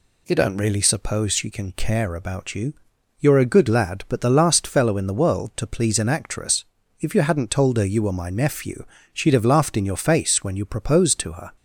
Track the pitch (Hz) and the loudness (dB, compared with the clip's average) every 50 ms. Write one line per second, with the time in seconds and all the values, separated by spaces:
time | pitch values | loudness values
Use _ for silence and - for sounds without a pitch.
0 | _ _ _ _ _ - - - - 98 95 98 104 107 101 101 98 - 113 104 | _ _ _ _ _ -2 0 2 2 0 0 -2 -2 0 0 2 0 0 0 0
1 | _ - 104 107 110 98 - - - 110 - - 101 95 - - - - 110 113 | _ -4 -2 -2 -2 -2 -2 -4 -6 -6 -10 -8 -10 -10 -4 -2 0 0 2 0
2 | 113 92 85 85 98 92 95 92 - - - 95 110 143 - _ _ _ _ _ | -2 -2 -6 -8 -8 -8 -10 -8 -10 -10 -8 -6 -6 -6 -8 _ _ _ _ _
3 | _ _ _ _ - 143 139 135 131 117 - 202 - - 110 120 107 85 95 98 | _ _ _ _ 4 4 6 6 4 6 6 4 6 6 2 0 0 -2 -6 -12
4 | - - 123 - - 120 127 147 170 175 151 - - - - 147 123 113 98 101 | -8 -8 -6 -2 0 2 4 4 4 4 2 0 -2 0 0 2 2 2 0 0
5 | 95 98 98 110 160 165 101 90 - 110 _ - 113 - - - 117 113 101 - | -2 -4 -2 0 0 0 0 -2 -6 -10 _ -10 -8 -8 -4 -2 -2 0 0 0
6 | 107 117 147 156 - - - - - - - - - _ _ _ _ _ _ _ | 0 0 -2 -4 -6 -10 -12 -12 -4 -4 -4 -4 -4 _ _ _ _ _ _ _
7 | - 156 - 208 151 156 165 147 123 104 - 139 139 131 123 113 101 95 101 113 | -8 0 0 2 2 2 0 0 -2 -2 0 2 2 2 2 2 0 0 0 0
8 | 107 101 92 90 87 90 92 104 139 147 - - - - - - - - - - | 0 -2 -2 -4 -6 -6 -2 -2 -2 -2 -2 -6 -10 -10 -10 -10 -14 -18 -20 -20
9 | _ _ _ - - 160 135 123 101 120 135 160 143 - - 110 98 98 92 - | _ _ _ 0 2 4 4 4 4 4 4 4 2 0 -2 -2 -2 -2 -4 -2
10 | - - 165 160 - - - - - 101 95 98 104 - - 110 - - 143 175 | 0 2 2 2 2 0 -2 -2 -2 -4 -6 -6 -6 -6 -6 -6 0 2 4 4
11 | 190 139 - - - 87 80 - - - - _ | 4 2 0 -2 -4 -10 -10 -12 -14 -16 -18 _